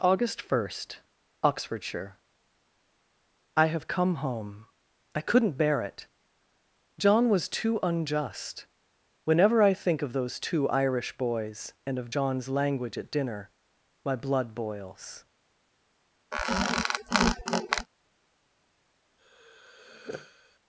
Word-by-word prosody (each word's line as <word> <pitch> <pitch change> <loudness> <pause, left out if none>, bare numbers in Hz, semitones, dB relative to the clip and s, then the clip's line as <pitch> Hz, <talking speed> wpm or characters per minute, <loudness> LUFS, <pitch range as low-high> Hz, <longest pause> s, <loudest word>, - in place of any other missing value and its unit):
August 190 +6 +3
first, - - -3 0.4
Oxfordshire. - - -1 1.4
I 155 0 +7
have 160 -1 -4
come 180 +1 +1
home. 110 -7 -6 0.5
I 155 - -2
couldn't 215 - +3
bear 150 -5 +3
it. 100 - -9 0.9
John 220 +4 +6
was 195 -5 +3
too 225 -1 0
unjust. 150 -6 -2 0.6
Whenever 200 +8 +6
I 200 -2 +7
think 175 -5 0
of 140 -5 -3
those 125 -2 -2
two 150 -5 0
Irish 135 -2 +1
boys 110 -4 -3
and 135 -2 -2
of 120 -2 -7
John's 130 0 -1
language 135 -3 -1
at - - -8
dinner, 120 -9 -3 0.6
my 135 - 0
blood 130 -2 -1
boils. 105 -4 -9
140 Hz, 95 wpm, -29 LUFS, 125-170 Hz, 1.4 s, I